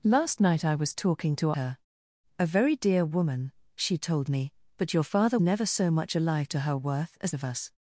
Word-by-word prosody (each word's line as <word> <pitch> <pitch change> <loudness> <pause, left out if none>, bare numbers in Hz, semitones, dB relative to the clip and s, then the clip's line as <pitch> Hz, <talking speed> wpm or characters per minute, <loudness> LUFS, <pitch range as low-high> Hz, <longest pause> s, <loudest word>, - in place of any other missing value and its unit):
Last 265 +7 +3
night 175 -5 +4
I 155 - +3
was 150 -1 -2
talking 165 -5 0
to 155 +1 0
Her. 130 -3 -3 0.6
"A 180 - +3
very 225 - +3
dear 190 - +2
woman," 150 -5 -2 0.2
she 180 -5 0
told 150 -3 -2
me, 135 0 -2 0.2
"but 185 -4 -3
your 165 - +4
father 210 - +2
never 200 +6 +2
so 185 -2 +2
much 160 +1 0
alive 160 -3 0
to 150 - -1
her 145 0 -1
worth 145 +4 -4
as 190 -3 -2
of 140 -2 -6
us." 125 -2 -5
160 Hz, 205 wpm, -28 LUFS, 145-190 Hz, 0.6 s, night